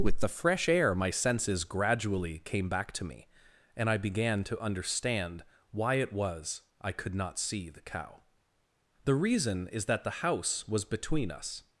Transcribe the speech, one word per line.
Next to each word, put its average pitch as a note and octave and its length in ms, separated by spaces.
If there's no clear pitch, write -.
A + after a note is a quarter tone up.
With - 180
the - 80
fresh - 400
air E3 280
my F#2 160
senses G#2 520
gradually G2 760
came F#2+ 300
back F#2+ 240
to - 100
me, C#2 240
and A#2 120
I A2 100
began G#2 480
to - 140
understand F#2+ 880
why A2+ 260
it C3+ 160
was F#2 520
I G2 100
could - 220
not F#2 240
see F#2+ 320
the D2+ 120
cow. - 420
The C#3 80
reason C3+ 540
is G#2+ 180
that A2 180
the - 220
house C#3 420
was G#2 180
between A#2 440
us. - 360